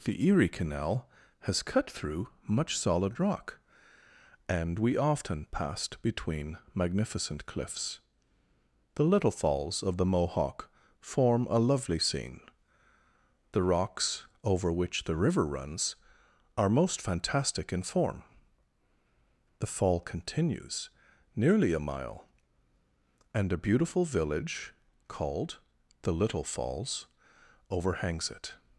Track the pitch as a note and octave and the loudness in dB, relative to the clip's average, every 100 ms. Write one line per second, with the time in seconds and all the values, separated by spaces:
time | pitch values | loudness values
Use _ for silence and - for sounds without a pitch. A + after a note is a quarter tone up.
0 | - F#2+ D3+ G3 F#2 - E2 D2 D2+ B2 | -2 2 6 6 6 2 -4 -2 0 -2
1 | - - - _ - - - C4 - - | -4 -20 -20 _ -2 -2 0 0 0 -8
2 | E2+ D#2 G#2 _ - A2 E3 - - F2 | -6 -4 -6 _ -2 0 0 -2 2 2
3 | G2 A#2+ G3 - - - _ - - - | 2 0 -2 -2 -8 -18 _ -20 -20 -20
4 | - - - _ - F2 E2 F2+ A#2 - | -20 -20 -20 _ -4 -2 0 0 2 2
5 | D3 D3 - D#2 D#2 - D2 - - - | 2 0 -2 -6 -6 -6 -4 -4 -8 -4
6 | A#2 - - D#2 D2 D#2+ - G2 F2 F#2 | -4 -4 -4 -4 -6 -10 -8 -2 0 0
7 | A2 - - D2 - - - - - - | -2 -4 -6 -8 -8 -8 -8 -8 -10 -12
8 | _ _ _ _ _ _ _ _ _ - | _ _ _ _ _ _ _ _ _ 0
9 | D3+ G3+ B2 - D#2+ C#2+ D2 - G2 F2+ | 4 6 4 2 2 2 -2 -2 -2 2
10 | F#2 F#2 E2+ - C#2 - - _ _ _ | 4 4 2 2 -2 -4 -18 _ _ _
11 | - - B2 A#2+ B2 A2+ A#2+ C#3 B2+ E2 | -4 2 4 4 2 2 4 2 0 0
12 | - C#2+ A#1+ C2 - _ _ _ _ _ | 0 -2 -8 -14 -20 _ _ _ _ _
13 | _ _ _ _ _ G2+ F2+ F2 F#2+ - | _ _ _ _ _ 0 4 2 0 -2
14 | - - - _ A2 F#2 F#2 E2+ F2 - | -4 -4 -12 _ 0 2 2 0 0 -2
15 | - D#2+ A2 F3+ D#2 C#2 C#2 D#2+ - - | -4 0 2 2 0 -2 -8 -6 -6 -6
16 | _ _ _ _ _ - G2+ A#2+ F3+ - | _ _ _ _ _ 0 4 4 4 0
17 | - F2 - C#3 C#3 - - F2+ F#2 F#3 | -2 -2 0 0 -2 -4 -4 -4 -2 -2
18 | D#3+ - - - _ _ _ _ _ _ | -2 -4 -16 -20 _ _ _ _ _ _
19 | _ _ _ _ _ _ G#2+ - F#2+ F2 | _ _ _ _ _ _ -8 0 2 2
20 | - F2 - - E3 G#2+ - - - _ | -2 -10 -6 -2 -2 -2 -8 -10 -12 _
21 | _ _ _ - C3 G#3+ B2 D#2+ D2 C2+ | _ _ _ 2 4 6 4 2 -2 -6
22 | B1 G#1 - _ _ _ _ _ _ _ | -8 -12 -20 _ _ _ _ _ _ _
23 | _ _ _ A2 G2 F2 G#2 A#2 E3 F3+ | _ _ _ -2 0 0 4 4 4 0
24 | F3 G#2+ D2+ D2+ E3 - - _ _ _ | 0 0 0 -2 -4 -8 -12 _ _ _
25 | - - D2 D2+ D#3+ - _ _ _ _ | -16 -6 -4 -4 -6 -10 _ _ _ _
26 | - E2 A2 E2 - - B1 C2+ C3 - | -2 0 0 -2 -4 -6 -6 -6 -6 -8
27 | - _ _ _ - _ _ F#2+ F2+ F2 | -12 _ _ _ -20 _ _ -2 -2 -2
28 | F2+ E2 - - - - _ | -2 -2 -6 -8 -16 -16 _